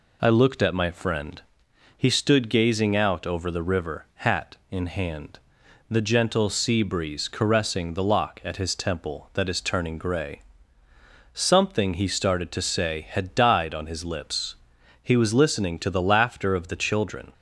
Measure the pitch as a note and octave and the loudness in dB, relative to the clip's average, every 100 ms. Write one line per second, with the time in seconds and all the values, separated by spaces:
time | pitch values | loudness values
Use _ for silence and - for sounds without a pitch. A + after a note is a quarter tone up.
0 | _ _ A#2 A2+ C3 - F#2+ F2+ F2 - | _ _ 4 6 4 4 0 2 -2 -2
1 | F#2+ D#2 D2 - _ _ _ _ - _ | -4 -2 -6 -12 _ _ _ _ -20 _
2 | C3 - - C#3+ A2+ A2+ A#2 A2 G#2+ G2+ | 0 2 4 2 4 2 4 2 2 4
3 | G#2 F2 - F2 F2 E2+ E2+ F#2+ E2 D2+ | 2 0 -2 -4 -2 -2 0 0 -2 -10
4 | - _ A#2+ F2+ - - _ F#2+ F2+ G2+ | -14 _ -2 -2 -4 -20 _ -6 -4 -4
5 | F2+ D2+ D2+ - _ _ _ - _ A2+ | -6 -6 -12 -18 _ _ _ -20 _ -2
6 | G#2 A#2 A2+ A2+ G#2 - - A2+ G2 F2+ | 2 2 2 0 0 0 0 0 0 -2
7 | D#2+ D2 - - G#2+ A2 G#2 F#2+ E2+ E2+ | -4 -8 -10 -2 2 2 0 -4 -4 -2
8 | G2 G2+ D2+ - - E2 F2+ - - E2+ | 2 2 0 -8 -10 -6 -6 -4 -4 -4
9 | - C#2+ - - F#2 F2 - F#2+ E2 D#2+ | -6 -10 -8 -4 -2 -2 -2 -4 -4 -6
10 | F2+ F2 C#2+ - - - _ _ _ - | -4 -4 -6 -10 -20 -20 _ _ _ -20
11 | - - _ - - F3+ F#3+ - F#2+ F2 | -20 -20 _ -6 4 4 4 0 0 0
12 | G2 - G2 F2+ E2+ - - - E2+ D#2 | -2 0 0 0 -4 -6 -4 -2 -4 -4
13 | - - F#2 - A#2+ F#2+ E2 D#2 D#2 D#2+ | -4 -6 -2 2 4 4 0 -8 -8 -8
14 | E2+ D#2 C#2+ - - - _ _ - _ | -6 -8 -6 -8 -8 -14 _ _ -20 _
15 | - B2 A2 A#2 D3+ - F#2+ E2 G2 F#2 | 0 2 4 4 4 2 -4 -4 -2 0
16 | F2+ G#2 A#2 - G2 F#2 F2 F#2 - G#2+ | 2 4 2 0 -2 0 -2 -6 -2 -2
17 | G#2 B1+ - _ | -2 -6 -14 _